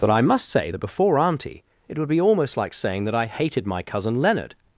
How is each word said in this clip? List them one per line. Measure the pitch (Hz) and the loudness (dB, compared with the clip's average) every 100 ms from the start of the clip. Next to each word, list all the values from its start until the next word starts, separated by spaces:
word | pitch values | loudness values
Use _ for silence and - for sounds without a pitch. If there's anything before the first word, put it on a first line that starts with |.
But | 107 | 4
I | 110 | 4
must | 139 254 - | 4 2 2
say | - 78 | 0 -2
that | 92 | -6
before | - - 196 143 | -8 0 2 4
Auntie. | 170 151 - - _ _ _ | 2 0 -6 -14 _ _ _
It | 151 | -6
would | 147 | 0
be | 160 | 2
almost | 190 208 139 - | 4 2 0 -2
like | 98 | -4
saying | - 107 95 | -4 -4 -2
that | 104 113 | -2 -2
I | 113 | -2
hated | - 156 - 101 | -2 -2 -2 -2
my | 90 | -6
cousin | - 104 107 117 | -4 -4 -2 0
Leonard. | 175 165 64 - _ | 0 0 -4 -16 _